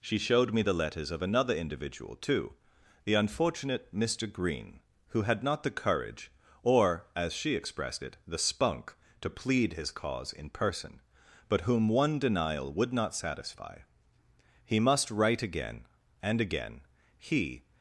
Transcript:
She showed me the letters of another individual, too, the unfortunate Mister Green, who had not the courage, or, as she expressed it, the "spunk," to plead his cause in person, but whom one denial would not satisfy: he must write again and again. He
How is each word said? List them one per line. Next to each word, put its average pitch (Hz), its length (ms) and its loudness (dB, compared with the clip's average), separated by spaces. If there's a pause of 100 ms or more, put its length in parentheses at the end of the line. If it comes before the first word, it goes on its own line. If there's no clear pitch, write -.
She - 160 0
showed 120 340 4
me 110 120 2
the 98 100 4
letters 78 380 -2
of 80 100 -4
another 117 340 2
individual, 73 600 -6
too, 113 380 0 (520)
the 104 80 2
unfortunate 131 800 0
Mister 113 340 -2
Green, 76 540 -4 (300)
who 110 120 0
had 107 220 0
not 143 180 -2
the 147 80 -2
courage, 65 600 -2 (320)
or, 104 420 4 (100)
as 87 180 0
she 151 220 -2
expressed 71 480 -6
it, 65 140 -10 (100)
the 82 120 -6
"spunk," - 580 -2 (240)
to 98 100 -4
plead 120 440 0
his 78 180 -6
cause 65 400 -8
in 78 200 -12
person, - 500 -4 (480)
but 90 180 2
whom 113 220 4
one 143 280 4
denial 80 540 0
would 117 220 0
not 113 200 0
satisfy: - 680 -8 (840)
he 110 140 2
must 131 320 4
write 107 320 2
again 62 420 -6 (360)
and 110 200 2
again. 67 400 -4 (360)
He 76 460 -2 (180)